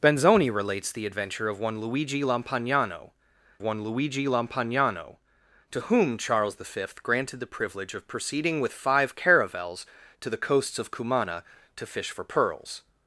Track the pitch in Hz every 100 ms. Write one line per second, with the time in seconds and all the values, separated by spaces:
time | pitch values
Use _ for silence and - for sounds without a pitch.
0 | 147 147 165 214 135 104 101 98 - -
1 | 104 98 95 - 110 101 110 110 110 131
2 | 147 143 139 120 120 131 120 139 110 82
3 | 58 _ _ _ _ _ 110 107 107 117
4 | 147 135 139 123 117 135 117 127 139 90
5 | 78 - _ _ _ _ _ 127 - 240
6 | 165 113 - 113 104 - - - 95 -
7 | - 120 135 127 123 - 104 98 95 98
8 | - 113 - 143 160 156 120 - 135 139
9 | 135 - 180 170 101 90 87 90 - -
10 | - _ 127 110 - 139 - - 113 -
11 | 117 127 98 85 - - _ - 113 113
12 | 92 - 92 156 107 78 - - _ _